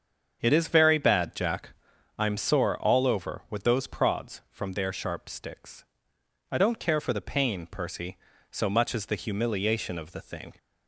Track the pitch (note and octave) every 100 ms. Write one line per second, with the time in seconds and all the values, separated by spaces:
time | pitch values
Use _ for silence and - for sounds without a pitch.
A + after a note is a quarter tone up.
0 | _ _ _ _ A#2 D#3 D#3+ D#3+ D#3 D#3
1 | B2+ G2 E2+ - F2 E2+ - - _ _
2 | _ - G#2+ G#2 - D3 A2 F2+ G#2 B2+
3 | C3 G#2 E2+ E2 _ G#2 A#2+ B2+ - -
4 | B2+ E2 E2 - _ - G2 F#2 F#2+ -
5 | G2 E2+ - - E2 D#2+ - - _ _
6 | _ _ _ _ _ C3+ G#3 A#3 - D3+
7 | - G#2+ - C#3+ C3+ F#2+ E2 - F2 -
8 | F2 - _ _ _ - G2+ G#2+ A#2+ A2+
9 | - G#2 - G2+ A#2 G2+ G2+ A2+ - F2
10 | D#2+ E2 - F2+ - - _ _